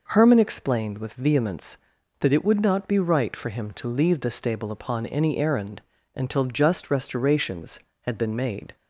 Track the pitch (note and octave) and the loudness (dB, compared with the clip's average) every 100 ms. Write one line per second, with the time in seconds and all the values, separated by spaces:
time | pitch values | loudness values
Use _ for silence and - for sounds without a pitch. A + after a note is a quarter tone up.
0 | - G#3 A#3 A#3 G#3+ - C#3+ A#2 A2 G#2 | 2 6 8 8 4 -2 -2 -2 -2 -6
1 | A2 - C3+ D3 A2 E2+ - - _ _ | -10 -2 2 2 0 -4 -12 -20 _ _
2 | _ _ C#3+ D3 G3+ G#3 G#3 F#3+ - G3+ | _ _ 2 2 2 2 2 0 0 0
3 | F3 D#3 A#2 - A#2+ G#2 G#2+ - A#2+ A#2+ | 2 2 0 -4 -8 -6 -8 -6 -4 0
4 | E3+ D#3+ A#2+ - A#2+ A2 A2 G#2+ - A#2 | 2 2 -2 -4 -4 -4 -6 -8 -6 -4
5 | A2+ D3 D#3+ - D3+ B2+ G2+ G#2+ _ _ | -2 0 0 0 0 -2 -4 -12 _ _
6 | _ - C3 C#3+ B2+ A2+ D3+ F#3 - C#3 | _ -6 -2 -2 -2 2 2 2 -2 -4
7 | - B2 C3 D3 - F2+ - - _ _ | -2 -2 0 0 -2 -8 -10 -16 _ _
8 | - G#2+ A2+ A2 B2+ G2 - - | -8 -4 -2 -2 -4 -6 -12 -20